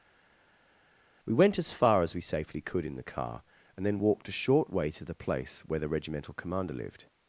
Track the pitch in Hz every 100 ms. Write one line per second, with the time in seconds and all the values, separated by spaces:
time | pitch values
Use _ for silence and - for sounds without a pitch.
0 | _ _ _ _ _ _ _ _ _ _
1 | _ _ - 113 202 196 165 - 120 101
2 | 85 92 - 80 78 80 - 92 76 65
3 | - - 60 58 _ _ _ - 101 101
4 | 104 - - - - 143 - 92 76 -
5 | 76 82 - 73 65 - - 80 76 78
6 | 78 76 - - 85 92 90 65 50 -
7 | - _